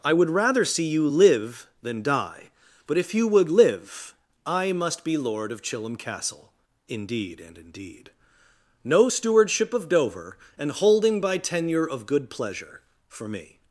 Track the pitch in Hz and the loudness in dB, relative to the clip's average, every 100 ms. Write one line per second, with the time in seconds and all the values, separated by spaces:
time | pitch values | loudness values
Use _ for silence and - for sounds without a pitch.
0 | 143 165 165 175 233 262 202 - 160 156 | 2 4 4 2 2 2 0 -2 -2 0
1 | 151 147 196 123 110 120 - _ 117 117 | 0 6 6 6 -2 -14 -20 _ -8 -4
2 | 107 139 90 80 - _ _ _ - 160 | -2 -2 -2 -12 -20 _ _ _ -2 -2
3 | 175 214 226 208 165 190 180 95 98 - | 0 -2 4 4 4 6 6 4 -10 -18
4 | - _ _ _ - 185 190 180 170 - | -20 _ _ _ -6 -4 -2 -2 -4 -4
5 | 160 156 123 107 107 113 - 120 110 117 | -4 -4 -4 -6 -8 -10 -8 -8 -8 -10
6 | 120 95 - - - _ _ _ _ 113 | -10 -8 -8 -10 -20 _ _ _ _ -10
7 | 104 120 95 82 82 85 82 82 95 76 | -6 -6 -8 -12 -20 -20 -20 -18 -18 -18
8 | - _ _ _ _ _ _ _ 117 170 | -20 _ _ _ _ _ _ _ 0 4
9 | 247 - 226 220 214 - 220 240 160 170 | 4 2 2 4 4 0 -2 -2 0 0
10 | 120 90 85 - - - 147 131 202 214 | 0 -6 -16 -20 -20 -10 -8 2 4 4
11 | 220 214 190 185 - 170 170 160 160 135 | 2 0 -2 -4 -4 -4 -2 -2 -2 -6
12 | 107 139 131 - 110 92 85 - _ _ | -2 -2 -2 -8 -8 -8 -16 -20 _ _
13 | _ - 107 104 76 _ _ | _ -14 -10 -10 -12 _ _